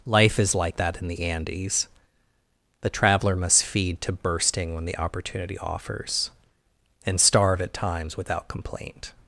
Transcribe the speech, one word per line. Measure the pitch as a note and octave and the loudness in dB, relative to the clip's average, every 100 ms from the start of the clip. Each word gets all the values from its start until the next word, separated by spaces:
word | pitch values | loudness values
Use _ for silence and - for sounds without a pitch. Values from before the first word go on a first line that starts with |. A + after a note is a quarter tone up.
Life | - G#2+ A2 - | 4 6 8 6
is | G2+ | 2
like | F#2+ F2 - | 2 0 0
that | E2+ E2+ | -2 -2
in | F2 | -6
the | E2+ | -2
Andes. | E2+ E2 D#2+ F2+ F#2+ - - _ _ _ _ _ _ _ _ _ | -2 -2 -4 -6 -2 -2 -4 _ _ _ _ _ _ _ _ _
The | G#2 | -4
traveler | - G#2 G2 G2+ | 2 4 6 4
must | F2+ F2 - | 0 4 2
feed | - G#2+ F#2 F2 | 4 0 0 -2
to | - | -4
bursting | F2+ F#2 E2+ - - E2+ E2 | -2 -2 0 0 -2 -4 -4
when | |
the | E2 - | -6 -4
opportunity | E2+ - - - F2+ F2+ | -4 -4 -6 -8 -6 -6
offers, | E2 E2 - - - - - _ _ _ _ _ _ _ | -6 -6 -6 -8 -4 -4 -4 _ _ _ _ _ _ _
and | - F#2+ | -2 2
starve | - G#2+ G2 F2+ | 4 4 4 2
at | F2+ | -2
times | - G2 E2+ D#2+ - | -4 -4 -2 -6 -8
without | - E2 - | -6 -6 -6
complaint. | - - - - - - - | -10 -8 -10 -12 -14 -18 -16